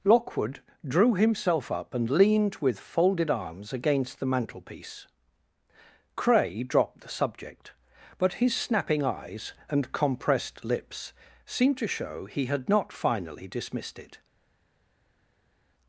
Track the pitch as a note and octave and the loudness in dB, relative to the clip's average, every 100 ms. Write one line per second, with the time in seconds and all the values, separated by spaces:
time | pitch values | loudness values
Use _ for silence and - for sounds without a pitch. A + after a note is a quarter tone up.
0 | G3 A#3+ - - C3 C#3 _ _ C#3 C#3+ | 6 4 4 -2 -2 -4 _ _ 0 4
1 | B3 F#3 A3 A3 F#3 D#3+ - F2 - B2 | 4 6 2 2 0 0 -2 -6 -4 -2
2 | A#2 D3+ G#3 G#3+ G#3 - C3+ A2+ - - | 0 6 6 6 2 2 0 0 -4 2
3 | F#3 F3+ D#3 A#2+ F2 F2 G#2 B2+ D3 C#3 | 2 2 0 -2 -4 -10 -8 -2 0 0
4 | C3 - C3 B2+ A2+ F#2 - D#2 - - | -2 -4 -2 -2 -2 -10 -14 -14 -14 -16
5 | - _ _ _ _ _ _ _ - _ | -20 _ _ _ _ _ _ _ -20 _
6 | _ - - A#3 G2 G2+ B2+ C#3 A2+ - | _ -2 4 4 4 -4 0 2 2 -4
7 | - - C3 - D2 - - _ _ _ | -14 -2 -2 -2 -14 -14 -20 _ _ _
8 | - - F#3 - A#3+ - - G#3+ - D3+ | -20 -2 -2 2 0 0 -2 -2 0 0
9 | C3+ D#2+ C#2+ G#2 - - - C#3+ B2+ - | 0 -2 -8 -10 -12 -16 -2 -2 -2 0
10 | C#3+ B2+ - C3 - - A2+ A#2+ - - | 0 0 0 0 -2 -10 -4 -4 -4 -14
11 | - _ - _ - - B3+ C4 A3 - | -14 _ -20 _ -14 2 2 2 -4 -6
12 | E2+ D#2 G2 - B2+ C#3+ B2+ G3+ - - | -8 -8 -6 -4 -2 -2 2 2 0 -2
13 | C#3+ A2+ E2 D2 F#2 A#2+ - A#2 - - | 0 0 -4 -10 -8 -8 -6 -8 -8 -14
14 | - - _ _ _ _ _ _ _ _ | -18 -20 _ _ _ _ _ _ _ _
15 | _ _ _ _ _ _ _ _ | _ _ _ _ _ _ _ _